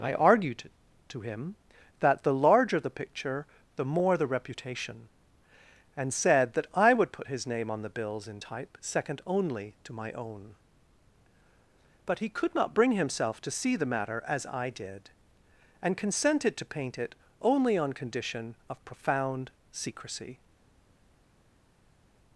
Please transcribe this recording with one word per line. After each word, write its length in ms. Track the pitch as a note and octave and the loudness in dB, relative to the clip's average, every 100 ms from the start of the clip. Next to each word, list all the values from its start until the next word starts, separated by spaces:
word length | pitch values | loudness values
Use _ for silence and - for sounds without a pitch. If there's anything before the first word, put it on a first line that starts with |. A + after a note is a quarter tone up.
I 120 | B2 | -2
argued 500 | - E3 A3 D#3+ A#2 - _ _ _ _ | 4 6 6 4 -6 -14 _ _ _ _
to 120 | C3 | -10
him, 340 | A2+ G#2+ D3+ G#3 _ - - _ | -8 -8 -10 -12 _ -20 -20 _
that, 240 | D3 C#3 | 2 4
the 100 | D#3 | 2
larger 460 | C3+ D3 A3 A#3+ E3+ | 6 8 8 6 0
the 100 | C3 | -2
picture, 560 | - - - C#3+ C3+ - - _ | -8 -10 -8 -6 -6 -10 -20 _
the 100 | - | -6
more 320 | C3 D#3+ F#3 F3 | -2 2 2 2
the 80 | |
reputation; 840 | C#3+ B2+ - B2 C3 B2 - A2+ A2+ _ _ _ _ - - - _ | 2 -2 -4 -12 -10 -8 -8 -12 -18 _ _ _ _ -20 -20 -20 _
and 160 | - C3+ | -6 -4
said 420 | - G3 C#3+ B2 | 2 6 6 6
that 120 | D#3 - | 0 -2
I 220 | - A3 | 4 6
would 160 | B3 F3+ | 6 2
put 160 | - - | -2 -8
his 200 | C3+ B2 | -8 -4
name 240 | A#2 A2 | -4 -4
on 120 | G#2+ | -4
the 80 | G#2+ | -6
bills 360 | A#2+ G#2+ G#2+ G#2 | -6 -6 -6 -8
in 140 | G#2 | -14
type 400 | - A2+ C#3 - | -10 -12 -12 -14
second 420 | - E3 - C#3+ - | -4 -4 -2 -8 -2
only 480 | F#3+ F3+ A2+ G#2 - | 0 0 -4 -8 -14
to 80 | - | -14
my 200 | A#2 A2 | -10 -8
own. 420 | - A2+ G#2 G#2 G2+ _ _ _ _ _ _ _ _ _ _ _ _ _ _ - | -8 -10 -12 -16 -20 _ _ _ _ _ _ _ _ _ _ _ _ _ _ -6
But 140 | F3+ | -4
he 100 | A3 | -2
could 240 | - E4+ | -2 -2
not 220 | E4 - - | 0 0 4
bring 160 | B3+ | 4
himself 500 | G#3 C#3+ - A#2 - | 4 0 0 -2 -2
to 100 | - | -8
see 240 | - D#3 F#3 | -4 -2 0
the 100 | C3+ | 0
matter 360 | A#2 G#2 A2+ - | -2 -2 -6 -4
as 180 | D3 - | -4 -4
I 240 | C3 B2+ | -6 -6
did, 400 | A#2 F#2+ G2 - _ _ _ _ _ _ _ | -6 -12 -12 -18 _ _ _ _ _ _ _
and 160 | F3+ G3 | -4 -2
consented 580 | G#3 - D4 D4+ A#3+ - | -2 2 2 4 2 -2
to 80 | - | -10
paint 340 | D#3 C3 B2 | -6 -6 -6
it 160 | A#2+ - _ _ | -8 -8 _ _
only 340 | A3 C#4 B3+ G3 | 2 4 4 2
on 160 | C#3+ | 0
condition 600 | C3 B2+ B2 - A#2+ A2+ A#2 _ | -2 -6 -4 -4 -8 -10 -14 _
of 140 | A#2 - | -14 -14
profound 640 | - - C#3 C3+ C3 C3 _ _ | -6 0 0 0 -4 -8 _ _
secrecy. 720 | - - - - - - C3 _ _ _ _ _ _ _ _ _ _ _ _ _ _ _ _ _ _ _ | -8 -8 -8 -14 -12 -12 -16 _ _ _ _ _ _ _ _ _ _ _ _ _ _ _ _ _ _ _